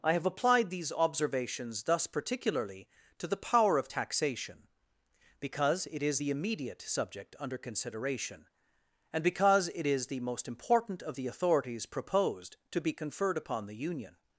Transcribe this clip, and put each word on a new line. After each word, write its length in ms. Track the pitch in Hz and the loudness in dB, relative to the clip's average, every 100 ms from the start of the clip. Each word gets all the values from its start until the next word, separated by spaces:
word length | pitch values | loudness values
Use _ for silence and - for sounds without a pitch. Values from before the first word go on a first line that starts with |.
I 100 | - | 2
have 120 | 170 | 2
applied 440 | 175 185 247 247 196 | 0 2 4 4 4
these 220 | 180 160 | -2 -4
observations 920 | - 165 147 147 131 123 - 120 110 | 2 2 2 0 0 -2 -6 -6 -4
thus 240 | - 165 - | 2 2 2
particularly 800 | 151 - 254 233 147 104 95 - _ _ _ | -2 -4 -2 -2 -2 -4 -10 -18 _ _ _
to 80 | 165 | -4
the 100 | 190 | -4
power 400 | - 240 214 151 | 2 4 6 4
of 120 | - | 0
taxation, 800 | 147 110 - 151 117 - 82 _ _ _ _ _ _ _ _ | -4 -2 0 0 -2 -10 -14 _ _ _ _ _ _ _ _
because 460 | 139 143 143 185 - | -8 0 2 2 -2
it 140 | 147 | -2
is 200 | 147 139 | 0 0
the 120 | 143 | 0
immediate 520 | 139 196 202 123 92 | -2 -2 -4 -6 -8
subject 520 | - - 110 101 - - | -4 -2 -2 -6 -14 -10
under 200 | 139 127 | -8 -8
consideration, 880 | 131 107 123 110 131 127 - 90 78 _ _ _ _ _ _ | -4 -4 -4 -4 -4 -4 -6 -10 -20 _ _ _ _ _ _
and 120 | 160 | 0
because 440 | 165 175 196 196 170 | 0 4 6 6 4
it 180 | 175 147 | -2 2
is 220 | 135 - | 2 0
the 120 | 131 | -4
most 280 | 123 123 - | -2 -4 -6
important 540 | 117 - 233 233 180 | -10 4 4 4 -8
of 140 | 156 | -6
the 140 | 135 127 | -4 -6
authorities 580 | - 180 151 127 117 - | 0 4 4 2 -8 -6
proposed 720 | 139 - 196 180 95 87 - _ | -6 0 2 2 -2 -12 -20 _
to 80 | 170 | -2
be 120 | 156 | -2
conferred 440 | - 151 - 196 160 | -4 -8 -2 -2 -2
upon 300 | - 117 101 | -4 -6 -4
the 100 | 107 | -6
Union. 400 | 156 156 107 _ _ | -6 -6 -8 _ _